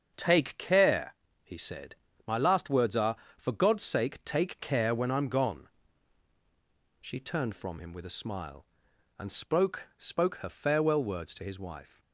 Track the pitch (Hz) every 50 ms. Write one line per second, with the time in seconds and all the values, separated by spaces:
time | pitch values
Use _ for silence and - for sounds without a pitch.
0 | _ _ _ - - 170 175 170 135 - - - - - 180 196 196 165 110 82
1 | 65 - - _ _ _ _ _ _ _ 90 85 - - 87 71 71 - - _
2 | _ _ _ _ _ - 113 117 135 170 190 175 - - 139 127 120 107 98 117
3 | 107 110 117 - - - - _ - 135 110 - 180 208 226 208 - - - 123
4 | 113 139 - - _ - - 147 180 185 - _ - - 143 123 110 113 120 113
5 | 123 123 131 139 143 123 127 131 135 113 85 67 - _ _ _ _ _ _ _
6 | _ _ _ _ _ _ _ _ _ _ _ _ _ _ _ _ _ _ _ _
7 | - - - 127 131 - - 160 135 113 101 - - 95 85 80 80 85 85 90
8 | 85 90 - - - 113 104 95 82 73 69 71 - _ _ _ _ _ _ _
9 | _ _ _ - 92 101 - - - _ 156 170 190 190 - - - _ _ _
10 | - - - - 175 185 - - - 90 - - - 143 151 156 156 156 151 151
11 | 127 104 95 87 82 - - - 87 98 95 92 95 87 80 73 71 - - _
12 | _ _